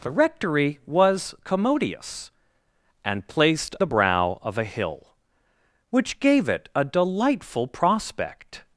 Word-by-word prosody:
The - - -6
Rectory 170 - +1
was 190 +4 +3
commodious, 240 +10 -2 0.7
and 100 -1 -4
placed 155 0 +2
the 195 - +2
brow 90 - +2
of - - -6
a 115 - 0
hill 100 -4 -6 0.9
which 255 +3 0
gave 280 -1 +4
it - - -3
a 140 - +3
delightful 180 - 0
prospect. 175 - -2
175 Hz, 115 wpm, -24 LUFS, 130-220 Hz, 0.9 s, gave